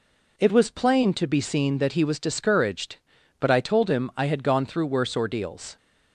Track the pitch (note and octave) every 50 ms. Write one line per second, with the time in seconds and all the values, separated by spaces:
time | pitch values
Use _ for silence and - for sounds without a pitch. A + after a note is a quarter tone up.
0 | _ _ _ _ _ _ _ _ G3 G#3+ G3 A#3+ A3 - _ - - B3 C4 C4
1 | B3+ G3+ - - F3+ C#3 C#3+ C#3+ B2 - - D3+ C#3 C#3 C#3 C3+ C#3+ C#3 - E3+
2 | D#3 D3 D3+ - - D#3+ - - - A3 G#3 F3+ B2 G#2 F#2 - - _ - _
3 | _ _ _ _ _ _ _ _ - C3 B2+ B2+ B2+ - G#3 A3+ A3+ F#3+ D3+ B2
4 | B2+ B2 _ - C#3 C#3+ D3+ C#3 B2+ C#3+ C3 C3+ C3+ - - E3+ E3 C#3+ C3+ C3
5 | B2+ - - B2 A2+ G#2+ C3 A2+ F#2+ E2 D#2 - - - - _ _ _ _ _
6 | _ _